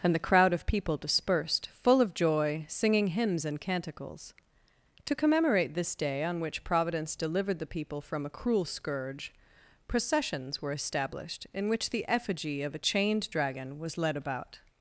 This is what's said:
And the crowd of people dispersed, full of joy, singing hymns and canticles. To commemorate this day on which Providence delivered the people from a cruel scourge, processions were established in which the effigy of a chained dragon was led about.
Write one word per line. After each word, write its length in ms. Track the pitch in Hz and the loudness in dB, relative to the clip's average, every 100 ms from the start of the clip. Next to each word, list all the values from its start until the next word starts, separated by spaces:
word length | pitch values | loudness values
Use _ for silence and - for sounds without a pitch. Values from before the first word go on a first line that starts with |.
And 120 | 180 | 4
the 40 | 165 | 2
crowd 320 | - 185 185 | 6 6 6
of 140 | 170 | 4
people 320 | - 208 - 151 | 0 0 0 -2
dispersed, 720 | 147 - - 175 156 - - | 0 0 2 0 2 -4 -4
full 260 | - 247 262 | 0 4 6
of 140 | 220 | 4
joy, 500 | - 165 156 151 156 151 | 2 2 4 2 -2 -8
singing 400 | - 220 214 202 | -2 2 4 2
hymns 380 | 170 226 170 | 0 0 0
and 160 | 156 147 | -2 -6
canticles. 720 | - 180 165 - 139 - - - _ _ _ _ _ _ | -4 -4 -4 -12 -12 -12 -16 -20 _ _ _ _ _ _
To 100 | - | -4
commemorate 600 | 285 302 311 320 202 143 | 2 4 4 4 4 2
this 180 | 156 170 | -2 -4
day 300 | - 147 139 | -2 -2 0
on 160 | 165 170 | -2 -2
which 240 | 160 - | -4 -6
Providence 520 | - 170 170 165 156 | 0 2 2 -2 -4
delivered 440 | - 160 175 196 170 | -4 -2 0 0 -4
the 80 | 160 | -4
people 340 | 165 147 147 | -6 -6 -8
from 240 | - 151 | -6 -6
a 40 | 143 | -6
cruel 360 | - 240 220 | -4 0 2
scourge, 720 | 170 - - 139 131 139 - - _ - - _ - | 0 -6 -4 -4 -4 -8 -12 -16 _ -20 -20 _ -2
processions 760 | 240 - 311 - 143 131 - | -2 2 0 0 -6 -6 -6
were 100 | 143 | -6
established 760 | 143 - 147 135 - 170 - - | -4 -2 -2 -2 -6 -10 -12 -8
in 140 | 196 208 | -4 0
which 220 | 226 - | 0 0
the 180 | 226 - | -4 0
effigy 540 | 240 - 170 156 143 | -2 0 -4 -4 -2
of 120 | 143 | -4
a 60 | 151 | -2
chained 500 | - 202 202 214 208 | 0 2 2 2 0
dragon 500 | 160 139 131 131 143 | 0 0 -2 -8 -6
was 180 | 160 170 | -6 0
led 200 | 160 147 | 0 0
about. 420 | 143 127 - - _ _ | -4 -6 -8 -18 _ _